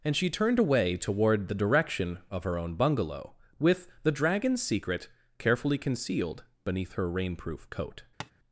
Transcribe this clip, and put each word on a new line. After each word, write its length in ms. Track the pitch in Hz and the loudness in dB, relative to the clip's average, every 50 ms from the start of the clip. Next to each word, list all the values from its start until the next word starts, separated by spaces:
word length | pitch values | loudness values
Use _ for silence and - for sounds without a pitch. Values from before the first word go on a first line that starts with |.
| - | -2
And 120 | 151 143 | -2 0
she 140 | - 185 175 | 0 0 -2
turned 300 | - - 214 226 247 240 | 0 0 0 2 4 4
away 380 | 220 151 135 123 95 90 90 | 4 4 4 4 4 2 0
toward 500 | 90 - - 101 101 110 110 110 104 95 | -2 -2 -2 0 4 4 4 4 2 0
the 80 | 87 104 | -4 -2
direction 680 | 98 104 101 127 151 160 - - - 92 87 87 90 - - | 0 2 4 4 2 2 0 -4 -4 -4 -4 -4 -8 -10 -8
of 140 | 98 92 - | -8 -4 -4
her 120 | 92 87 | -2 -2
own 180 | 85 85 85 85 | -2 -4 -4 0
bungalow, 600 | 80 123 151 151 113 90 76 71 71 - - - _ - _ _ _ | 0 2 2 2 0 0 -2 -4 -10 -12 -14 -18 _ -20 _ _ _
with 300 | 139 170 180 180 - - - - | 2 2 2 2 -2 -20 -20 -2
"The 100 | - 156 | -2 -2
Dragon's 500 | 143 - 151 160 185 208 233 262 254 240 | 0 2 0 0 2 2 0 0 0 0
Secret" 460 | - - 113 101 - - 90 85 - - - _ _ _ _ _ | 0 -2 -2 -2 0 -2 -4 -4 -6 -12 -20 _ _ _ _ _
carefully 400 | - 117 120 - - 143 143 139 | 2 2 2 2 2 -2 -2 0
concealed 680 | - 143 127 117 - - 190 143 90 80 - - - _ _ _ _ | -2 -4 -4 -4 -4 -4 -2 -2 -2 -4 -6 -10 -14 _ _ _ _
beneath 300 | 98 90 92 92 - - | -2 -2 -2 -2 -4 -2
her 160 | - 95 87 | -2 -2 0
rainproof 600 | 85 92 92 90 87 - - 85 78 - - - | 0 -2 -2 -2 -4 -6 -6 -8 -8 -8 -12 -10
coat. 360 | - - 80 - - - - _ _ _ - - _ _ _ _ | -8 -8 -8 -8 -10 -16 -20 _ _ _ -16 -16 _ _ _ _